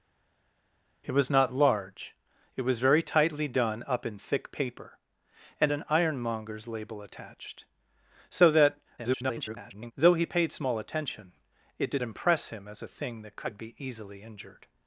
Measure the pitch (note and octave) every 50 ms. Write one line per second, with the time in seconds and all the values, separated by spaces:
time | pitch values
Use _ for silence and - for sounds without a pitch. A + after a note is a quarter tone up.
0 | _ _ _ _ _ _ _ _ _ _ _ _ _ _ _ _ _ _ _ _
1 | _ - C3 C#3+ C3 - D3 C3+ C3+ B2 B2 C3+ D3 C#3 A2+ G#2 F#2+ F#2+ _ -
2 | - - _ _ _ _ _ _ _ _ _ - B2 B2+ B2+ A2 B2 C3 C#3+ E3
3 | E3 - - D#3+ D3+ E3 D#3+ D3 D3+ C#3 A#2+ C3 A#2+ A2+ G#2+ A2+ - - C3 A#2+
4 | - A#2+ G#2+ G#2 - - C#3+ C3+ - - - - C#3 B2 - - G#2+ - - _
5 | _ _ _ _ _ _ _ - - - _ _ D3+ C#3+ D3 D3 - - D3+ E3
6 | F3 D#3+ D3 B2+ A#2+ A#2 A#2 A2 G#2+ G#2 G#2+ G#2+ G#2+ A#2 A2+ A2 G#2+ G#2 A2+ G#2
7 | G#2 G2 - - A2+ G2 F#2+ _ - - - - - _ _ _ _ _ _ _
8 | _ _ _ - - _ - - F3+ D#3+ D3+ D#3 D3 C#3+ - _ _ _ _ -
9 | A#2 A#2 C3 - B2+ C3+ A#2 A2+ - A2 A2 A#2 A2+ - - G2+ A#2 A#2+ _ -
10 | D3 F3 F3 E3 E3+ - - F3 E3+ D3+ - - C#3+ C3 A#2+ A2 A2 - - D#3
11 | D3+ - - - G2 F2+ _ _ _ _ _ _ _ _ _ _ D3 B2+ - C3+
12 | B2+ A#2 G#2 - - F3 E3+ D3 - - A#2 G#2 G2 G#2 G#2+ - A#2+ - - -
13 | D3 B2 A#2 A2 G#2+ G#2+ _ - - C3+ G#2+ G2+ A2 A2+ A#2 - C#3+ C3 A#2+ A2
14 | G#2+ G2 G2+ G2 G2+ A2+ A2 F#2+ - G2 - _ - _ _ _ _